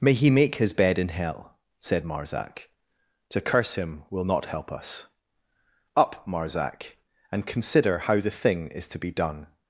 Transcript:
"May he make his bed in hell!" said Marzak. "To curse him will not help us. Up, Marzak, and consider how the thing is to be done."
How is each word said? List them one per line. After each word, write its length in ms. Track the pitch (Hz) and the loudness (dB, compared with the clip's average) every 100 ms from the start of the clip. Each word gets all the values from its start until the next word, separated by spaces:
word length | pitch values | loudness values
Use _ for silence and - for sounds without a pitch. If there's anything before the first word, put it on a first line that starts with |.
"May 100 | 135 | 4
he 180 | 123 143 | 6 6
make 240 | 135 143 | 6 4
his 180 | - 110 | 4 0
bed 260 | - 92 90 | 4 2 4
in 120 | 90 | -2
hell!" 500 | 82 85 50 - _ _ _ | -2 -6 -6 -14 _ _ _
said 240 | - 87 | -2 -2
Marzak. 680 | 80 73 73 - - - - _ _ _ _ _ _ | -2 -8 -6 -6 -8 -14 -20 _ _ _ _ _ _
"To 100 | 196 | -4
curse 340 | - 123 113 | 2 2 2
him 300 | - 85 76 - | -2 -6 -8 -8
will 120 | 95 | -6
not 220 | 92 90 - | 0 -2 -2
help 240 | 80 - | -10 -8
us. 380 | 71 - - - _ _ _ _ _ _ _ _ - | -8 -6 -6 -8 _ _ _ _ _ _ _ _ 0
Up, 280 | - - | 0 -2
Marzak, 760 | - 87 82 82 69 - - _ _ _ _ | -6 -6 -4 -4 -4 -6 -18 _ _ _ _
and 160 | 101 - | -6 -4
consider 500 | 123 - 160 110 87 | 0 4 4 4 0
how 220 | - 104 | 2 0
the 100 | 101 | 0
thing 380 | - 120 87 80 | 0 0 0 -6
is 180 | - - | -8 -8
to 140 | - | -6
be 100 | 87 | -6
done." 400 | - 82 76 76 _ | -2 -4 -4 -16 _